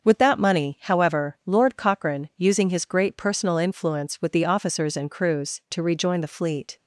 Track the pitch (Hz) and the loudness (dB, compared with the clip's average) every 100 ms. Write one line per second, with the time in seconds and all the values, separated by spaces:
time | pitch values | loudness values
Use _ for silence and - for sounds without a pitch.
0 | 214 220 262 269 202 180 143 - - 180 | 4 6 4 4 2 2 0 -6 -2 2
1 | 170 151 147 - - 202 254 - 208 196 | 2 2 -4 -8 -2 2 2 2 -2 0
2 | 160 143 147 _ 185 202 190 175 - - | -2 -4 -8 _ 2 2 0 0 -2 0
3 | 196 - 202 202 190 165 180 - 170 151 | 0 -2 -4 -2 -2 0 -2 -2 -2 -2
4 | 147 - 165 170 165 202 180 - 156 151 | -6 -6 -2 0 0 0 -2 -2 -2 -4
5 | 143 - 175 151 143 - _ - 170 165 | -8 -2 -2 -2 -4 -10 _ -4 -2 0
6 | 180 180 156 - 170 147 - - | 0 -2 -4 -4 -4 -4 -8 -20